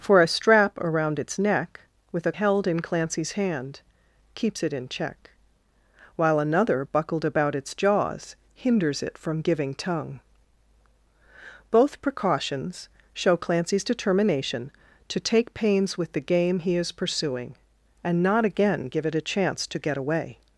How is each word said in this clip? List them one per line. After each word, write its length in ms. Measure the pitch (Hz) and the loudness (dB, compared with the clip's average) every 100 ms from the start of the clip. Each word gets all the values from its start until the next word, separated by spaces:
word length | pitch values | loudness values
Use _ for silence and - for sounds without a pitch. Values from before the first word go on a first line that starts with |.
For 180 | - 196 | 6 6
a 80 | 165 | 6
strap 520 | - - 220 202 - | 2 4 6 4 0
around 400 | 170 160 156 147 | -2 -2 -2 -4
its 180 | - - | -6 -2
neck, 440 | 202 160 165 - _ _ _ | 0 0 -2 -12 _ _ _
with 140 | 175 | -4
a 60 | 170 | -4
held 340 | 165 208 202 196 | 0 0 2 0
in 140 | 165 | -2
Clancy's 520 | - 170 160 - 160 | -2 -2 -2 -4 -4
hand, 460 | - 196 151 135 143 _ _ _ _ _ | -4 -2 -4 -8 -14 _ _ _ _ _
keeps 260 | - 220 - | -6 -4 -2
it 120 | 160 | -4
in 160 | 143 127 | -4 -8
check, 420 | - 156 - - _ _ _ _ _ _ _ - - | -6 -6 -8 -20 _ _ _ _ _ _ _ -14 0
while 240 | 160 151 | 2 4
another 420 | 147 165 226 131 | 2 2 2 0
buckled 420 | 139 151 160 160 | 0 -2 0 -2
about 300 | 156 156 147 | 0 0 0
its 220 | 143 - | -2 -8
jaws 600 | - 196 202 123 - - - _ | 0 2 2 0 -6 -14 -20 _
hinders 480 | _ 254 233 160 143 | _ 2 2 2 -2
it 160 | - - | -8 -6
from 240 | - 156 | -6 -2
giving 320 | 156 156 139 | 0 0 -2
tongue. 440 | 135 - 170 135 135 _ _ _ _ _ _ _ _ _ _ _ - - - _ | -6 -4 -4 -6 -12 _ _ _ _ _ _ _ _ _ _ _ -20 -20 -20 _
Both 320 | 220 285 - | 4 4 2
precautions 880 | 285 - 190 143 - 139 180 - - _ _ | -4 0 0 0 -2 -6 -6 -10 -18 _ _
show 240 | - 196 175 | 0 2 2
Clancy's 460 | - 170 170 196 | 2 0 2 -2
determination 880 | - 240 208 190 214 139 135 123 123 _ _ _ _ | -2 -2 0 2 2 0 -2 -8 -10 _ _ _ _
to 100 | 185 | -8
take 340 | - 233 240 | 0 0 0
pains 460 | - 220 196 196 - | -2 0 2 0 -2
with 140 | 165 | -4
the 80 | 156 | -4
game 400 | - 175 175 185 | 0 2 2 0
he 140 | 170 | 0
is 160 | 175 170 | -2 -2
pursuing, 640 | - 175 - 156 127 123 - _ _ _ _ | -6 -6 -4 -4 -6 -8 -16 _ _ _ _
and 200 | 175 175 | -2 2
not 220 | 185 220 | 2 2
again 420 | 220 - 208 165 131 | 2 2 2 2 -2
give 180 | 156 | -2
it 80 | 156 | -2
a 80 | 156 | -2
chance 460 | - 202 175 120 - | -2 0 0 -2 -8
to 100 | 160 | -6
get 200 | 156 139 | -4 -4
away. 420 | 135 160 127 117 _ | -2 -4 -4 -14 _